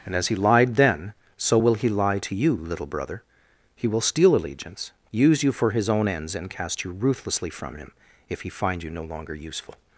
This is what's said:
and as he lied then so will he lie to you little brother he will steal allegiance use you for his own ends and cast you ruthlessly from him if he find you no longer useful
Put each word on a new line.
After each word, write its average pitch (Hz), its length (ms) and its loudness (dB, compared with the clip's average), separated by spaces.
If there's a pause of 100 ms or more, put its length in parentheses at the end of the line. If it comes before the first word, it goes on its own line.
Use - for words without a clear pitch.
and 92 100 -6
as 92 120 0
he 113 80 0
lied 117 400 6
then 107 380 2 (240)
so - 200 2
will 113 200 4
he 110 140 -2
lie 101 300 0
to 98 160 -6
you 127 200 0
little 82 300 -6
brother 71 380 -8 (520)
he - 120 -4
will 110 140 0
steal 165 340 4
allegiance 80 560 -6 (200)
use 143 320 4
you 139 80 4
for 117 200 0
his 107 180 0
own 107 180 2
ends 80 280 -4
and 90 140 -8
cast - 340 -8
you 92 80 -8
ruthlessly 101 580 -2
from 65 260 -10
him 67 160 -14 (380)
if - 120 -8
he 92 80 -8
find 92 340 -2
you 80 60 -8
no 82 140 -8
longer 80 320 -10
useful 78 400 -12 (240)